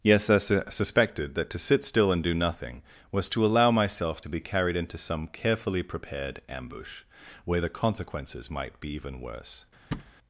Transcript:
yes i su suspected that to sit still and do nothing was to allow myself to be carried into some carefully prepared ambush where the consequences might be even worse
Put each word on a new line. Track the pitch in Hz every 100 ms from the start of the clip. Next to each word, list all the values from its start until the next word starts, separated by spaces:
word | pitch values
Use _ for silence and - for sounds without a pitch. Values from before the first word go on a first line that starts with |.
yes | 104 104 -
i | 104
su | - 101 -
suspected | - 104 - 110 - 71
that | 69 -
to | 85
sit | - 139
still | - 117 98
and | 87
do | 82
nothing | 85 85 80 62 62 - - _
was | 98 95
to | 117
allow | 107 113 120
myself | 113 101 - 82 78
to | 76
be | 80
carried | - 98 90 87
into | 85 -
some | - 80 78
carefully | - 113 110 - 92
prepared | 85 - - 71 69 - -
ambush | 65 64 71 - - _ - - -
where | - 87
the | 82
consequences | - 113 101 87 73 67 62 62
might | 71 69 -
be | 73
even | 73 69 64
worse | 62 58 - - - _ _ - - _